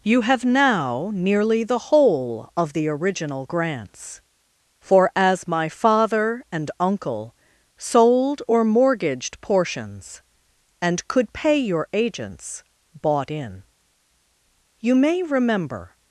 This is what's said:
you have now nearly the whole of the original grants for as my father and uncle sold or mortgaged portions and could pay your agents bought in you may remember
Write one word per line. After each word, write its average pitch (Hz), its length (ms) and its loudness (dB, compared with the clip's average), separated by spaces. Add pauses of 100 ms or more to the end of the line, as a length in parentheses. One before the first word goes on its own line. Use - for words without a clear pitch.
you 240 180 2
have 240 220 0
now 214 680 0
nearly 208 500 0
the 240 140 -2
whole 139 800 2
of 165 160 -2
the 156 140 -2
original 147 600 -6
grants 160 720 -8 (580)
for 185 380 4
as 190 300 2
my 160 220 -2
father 220 840 0
and 156 260 -6
uncle 143 560 -4 (420)
sold 254 720 2
or 226 160 2
mortgaged 214 800 0
portions 117 800 -4 (640)
and 175 240 -2
could - 260 0
pay 302 240 0
your 185 380 -2
agents 196 680 -6 (380)
bought 147 300 -2
in 113 320 -10 (1160)
you 240 160 0
may 320 280 2
remember 220 720 -2 (140)